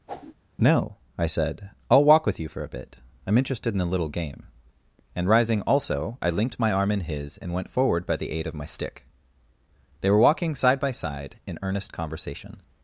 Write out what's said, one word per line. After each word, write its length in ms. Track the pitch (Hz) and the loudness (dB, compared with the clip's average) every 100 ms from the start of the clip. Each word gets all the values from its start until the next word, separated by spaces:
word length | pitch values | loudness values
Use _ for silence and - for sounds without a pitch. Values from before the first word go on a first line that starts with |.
| - - - - _ - | -14 -14 -14 -20 _ 2
"No," 340 | 123 156 - - _ - | 4 4 0 -10 _ -2
I 100 | 85 | 0
said. 440 | - 78 76 95 - _ | 0 -2 -4 -12 -18 _
"I'll 140 | 131 | 4
walk 220 | 147 156 139 | 8 6 4
with 120 | - | -2
you 80 | 80 | -6
for 160 | 78 | -6
a 60 | 73 | -8
bit. 300 | 64 - - - _ - | -8 -12 -18 -20 _ 2
I'm 120 | 110 | 2
interested 360 | 131 135 120 | 2 -2 -2
in 60 | 101 | 0
a 60 | 87 | 0
little 240 | 90 78 | 0 -2
game," 340 | 80 78 - - _ _ _ _ _ _ 92 | -4 -6 -8 -18 _ _ _ _ _ _ -2
and, 100 | 90 | 2
rising 360 | 113 113 110 | 4 4 0
also, 560 | - 135 - 71 85 123 | 2 0 2 -2 -2 -2
I 80 | 85 | -2
linked 320 | 85 117 - | 0 -2 0
my 100 | 113 | 0
arm 200 | 98 98 | 2 2
in 100 | 104 | 0
his 380 | 78 73 71 - | -2 -4 -6 -8
and 160 | 87 | -4
went 160 | 90 92 | -4 -2
forward 360 | - 131 85 - | 0 2 0 0
by 100 | 78 | -2
the 140 | 76 | -2
aid 160 | 80 78 | -4 -4
of 60 | |
my 140 | 76 73 | -6 -8
stick. 400 | - 80 - _ _ _ _ _ _ _ _ _ _ | -6 -6 -8 _ _ _ _ _ _ _ _ _ _
They 80 | 98 | 2
were 80 | 104 | 6
walking 360 | 127 160 165 | 6 4 -2
side 240 | 143 127 135 | 2 2 2
by 120 | 139 | -2
side 460 | 123 78 71 69 - - | -4 -6 -6 -8 -10 -10
in 120 | 87 | -6
earnest 320 | 95 98 - | -4 -4 -4
conversation. 680 | - 80 78 - 71 - - _ _ | -6 -6 -6 -8 -8 -12 -16 _ _